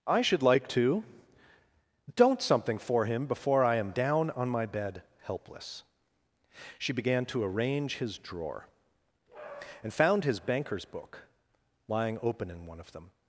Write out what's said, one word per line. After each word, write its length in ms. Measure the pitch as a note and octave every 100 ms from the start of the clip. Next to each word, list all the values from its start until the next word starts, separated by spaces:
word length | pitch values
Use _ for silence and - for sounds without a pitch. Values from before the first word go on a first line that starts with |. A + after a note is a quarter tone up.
| -
"I 140 | G3
should 220 | B3 E3+
like 260 | B2+ C3+ B2+
to 340 | B2+ A#2+ G3 - - - _ - - _ _ _ _ -
don't 260 | - B3 C4
something 360 | - C3 A2 G#2+
for 260 | - A#2+
him 200 | G#2+ A#2
before 380 | C#3 A#2+ C#3+ C3+
I 120 | B2
am 160 | A#2 G2+
down 400 | F#2+ C3 D#3 D#3+
on 180 | - B2+
my 160 | A#2+
bed, 380 | A2 G#2 G2+ F#2 _ _
helpless." 600 | - F#2 - D2+ - - _ _ _ _ _ _ _ - - -
She 140 | -
began 320 | C3 A#2+ B2+ B2
to 160 | B2+
arrange 540 | G2+ G2 B2 C#3+ C#3 -
his 220 | A#2+ F2+
drawer, 500 | - F2 D#2+ G#1+ - _ _ _ _ _ _ - - - - -
and 100 | A2
found 320 | - D#3+ G#3
his 140 | D3 G#2
banker's 460 | - B2+ C#3+ F#2+
book 360 | - F2 - - - _ _ _ _ _ -
lying 300 | A2 A2+ A2
open 280 | A#2 A2+ F#2
in 160 | E2+ E2+
one 120 | E2
of 140 | -
them. 180 | E2 F2 _